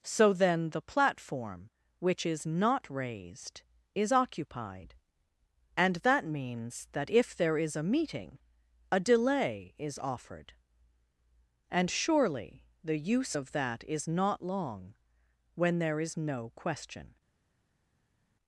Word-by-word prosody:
So 215 -3 +6
then 170 -4 +3
the 160 - -4
platform 120 - -1 0.3
which 180 0 0
is 160 -2 -2
not 210 - +1
raised 120 -10 -9 0.3
is 210 +5 0
occupied 120 - -1 0.8
and 180 0 +5
that 260 - +4
means 125 -6 -7
that 145 -1 -4
if 235 +3 +4
there 160 -4 +2
is 155 0 -1
a 150 - -3
meeting 285 - -2 0.5
a - - +5
delay 230 - +2
is 145 -1 -7
offered 110 - -8 1.2
and 180 0 +2
surely 215 - +1 0.2
the 155 0 -1
use 220 - 0
of 140 -3 -5
that 130 -6 -2
is 155 0 -4
not 190 +5 +1
long 150 - -6 0.6
when 175 0 +2
there 155 -2 0
is 160 +1 -4
no 135 -8 -5
question. - - -8
160 Hz, 120 wpm, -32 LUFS, 130-195 Hz, 1.2 s, So